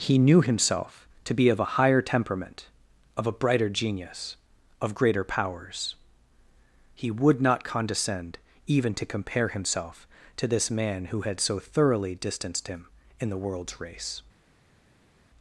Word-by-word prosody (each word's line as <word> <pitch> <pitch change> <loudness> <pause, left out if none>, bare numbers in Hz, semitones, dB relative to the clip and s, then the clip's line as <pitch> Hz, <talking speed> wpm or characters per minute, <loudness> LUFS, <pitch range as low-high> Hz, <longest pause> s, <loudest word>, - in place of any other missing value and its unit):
He 135 - +4
knew 145 +7 +9
himself 120 - +1 0.2
to - - -2
be 125 - +6
of 115 - +2
a 105 - -1
higher 130 0 +6
temperament, 100 -8 -3 0.5
of 110 +1 -3
a - - +1
brighter 120 -1 +2
genius, 100 -3 -4 0.5
of 105 -2 -3
greater 110 -7 +3
powers. 90 0 -4 1.0
He 120 - -4
would 140 +5 +4
not 125 -2 +3
condescend 105 -6 -3 0.3
even 130 -8 +1
to - - -4
compare 115 +2 -2
himself 95 -2 -4 0.3
to 130 - -1
this 115 -2 +1
man 105 -5 -2
who 105 +4 -5
had 100 -3 -5
so 105 -3 +1
thoroughly 110 -7 +1
distanced 90 -2 -5
him 90 -2 -11 0.3
in - - -3
the 95 - -5
world's 95 -2 -7
race. - - -8
110 Hz, 145 wpm, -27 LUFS, 95-125 Hz, 1.0 s, knew